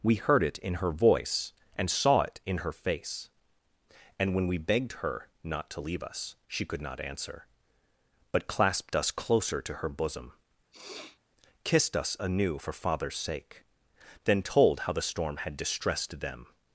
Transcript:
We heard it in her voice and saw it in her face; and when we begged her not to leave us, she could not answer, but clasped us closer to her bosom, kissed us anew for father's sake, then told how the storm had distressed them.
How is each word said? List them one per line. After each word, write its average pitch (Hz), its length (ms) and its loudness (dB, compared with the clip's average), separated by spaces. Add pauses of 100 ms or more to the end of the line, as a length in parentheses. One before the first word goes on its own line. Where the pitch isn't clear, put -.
We 110 120 6
heard 135 260 4
it 76 160 0
in 92 180 -4
her 87 160 0
voice 80 600 4 (220)
and 92 140 -2
saw 135 320 4
it - 240 -6
in 92 140 -2
her 85 120 -4
face; - 580 -6 (880)
and 95 160 0
when 92 140 2
we 90 100 0
begged 113 360 0
her - 360 -6 (140)
not 78 280 -6
to - 100 -8
leave 78 260 -4
us, - 320 -10 (100)
she - 180 -6
could 82 160 -6
not 69 200 -8
answer, - 480 -10 (840)
but - 160 2
clasped - 480 2
us 76 160 2
closer 107 500 0
to - 220 -8
her 82 60 -2
bosom, 73 460 -4 (1300)
kissed - 320 4
us - 240 -2
anew 92 380 2
for - 180 -6
father's 76 440 -2
sake, - 460 -8 (600)
then 101 180 4
told 92 400 6
how 87 120 -2
the 78 100 -2
storm 76 340 -4
had 73 180 -6
distressed - 640 -4
them. 65 280 -8 (260)